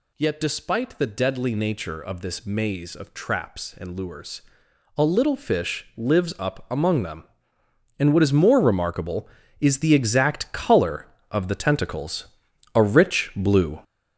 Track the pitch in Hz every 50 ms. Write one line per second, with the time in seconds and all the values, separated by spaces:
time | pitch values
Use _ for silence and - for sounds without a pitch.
0 | _ _ _ _ 151 151 151 151 156 147 - - - - 180 226 254 - - _
1 | 143 117 101 120 127 135 135 127 123 127 113 107 107 107 107 107 - 80 80 80
2 | 71 - 95 87 92 92 - - - 98 101 110 110 107 98 90 85 85 - -
3 | - _ _ - - - 110 90 - - _ - - - - - 101 90 87 92
4 | 95 87 80 76 - - - - _ - _ _ _ _ _ _ _ _ _ -
5 | 151 156 175 220 - 302 277 - - - 107 85 85 - - - - - _ -
6 | 113 123 151 175 180 165 - - 95 95 - - - _ 127 139 156 185 175 135
7 | 95 80 78 80 - _ _ _ _ _ _ _ _ _ _ _ _ _ _ -
8 | 139 147 147 170 160 139 139 147 165 220 277 269 185 120 98 90 87 87 - -
9 | 80 87 85 - - - - _ _ _ _ _ 151 143 135 - 160 156 151 143
10 | 123 107 113 131 131 147 147 - - - - - - - 233 180 101 82 73 -
11 | - _ _ _ _ _ - 104 92 92 101 - - 151 147 - 95 - - 78
12 | 71 78 - - - _ _ _ _ _ _ _ _ _ _ 117 110 101 104 147
13 | - - - - - - - 98 95 101 101 98 87 73 69 80 - _ _ _
14 | _ _ _